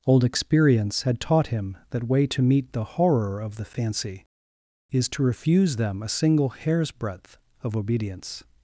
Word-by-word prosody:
Old 130 -1 +6
experience 125 -5 +3
had 125 -3 -1
taught 160 -1 +2
him 100 -5 -5
that 120 -1 -5
way 135 +2 +3
to 135 - -2
meet 130 0 +3
the 115 -3 -4
horror 115 - +1
of 105 -1 -8
the 110 -2 -9
fancy 105 -5 -5 0.7
is 125 -2 +1
to 140 - -5
refuse 160 - +2
them 105 -3 -3
a 110 - -8
single 155 0 +2
hair's 160 +5 -1
breadth 100 -4 -10 0.3
of 115 -3 -4
obedience. 105 -3 -4
120 Hz, 165 wpm, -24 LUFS, 105-140 Hz, 0.7 s, Old